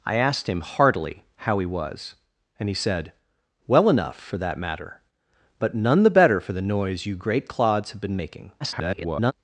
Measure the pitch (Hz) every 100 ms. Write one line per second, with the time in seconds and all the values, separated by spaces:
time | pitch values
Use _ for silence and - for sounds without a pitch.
0 | - 110 131 143 - 90 80 - 139 92
1 | 78 - _ _ - 101 90 90 76 104
2 | - - _ _ _ _ 104 95 110 90
3 | 80 _ _ _ _ _ - 135 214 131
4 | 76 - - 95 90 76 87 78 - -
5 | _ _ _ _ _ _ 113 113 113 165
6 | 214 185 170 95 - 92 95 104 95 92
7 | 104 92 110 110 - - 113 107 104 101
8 | 98 98 82 - 95 _ 147 - 85 98
9 | 85 76 120 -